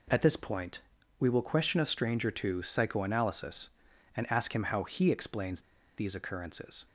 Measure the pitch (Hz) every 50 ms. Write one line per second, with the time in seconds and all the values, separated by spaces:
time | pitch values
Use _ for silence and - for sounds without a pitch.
0 | _ - 131 120 - 156 - - - - 110 92 90 87 - - - _ _ _
1 | _ _ _ _ 135 127 120 123 120 - - 156 160 - - 170 151 - - -
2 | 127 113 117 117 117 113 - - - 101 92 90 87 - - - 117 107 - 107
3 | 95 98 107 117 117 104 92 - - 73 - - - - _ _ _ _ - -
4 | _ _ _ - 117 - 117 117 117 - - 113 101 - - 101 95 - - -
5 | 185 180 127 - - - - 107 95 92 92 - - _ _ _ _ _ _ -
6 | 107 98 95 95 - - 98 90 87 82 - - - - - - - _